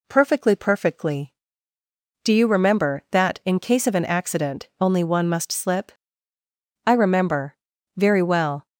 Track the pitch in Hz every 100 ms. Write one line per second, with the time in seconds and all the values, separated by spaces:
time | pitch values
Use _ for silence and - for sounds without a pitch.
0 | _ 269 285 285 226 202 - 202 170 -
1 | 165 143 139 _ _ _ _ _ _ _
2 | _ _ - 214 233 196 185 214 151 139
3 | _ 190 185 - - 185 - 247 247 190
4 | 160 175 - 170 143 131 - _ 190 185
5 | 170 175 170 170 - - - 185 - _
6 | _ _ _ _ _ _ _ _ - 240
7 | 196 185 185 147 139 _ _ _ _ -
8 | 202 202 175 175 156 143 _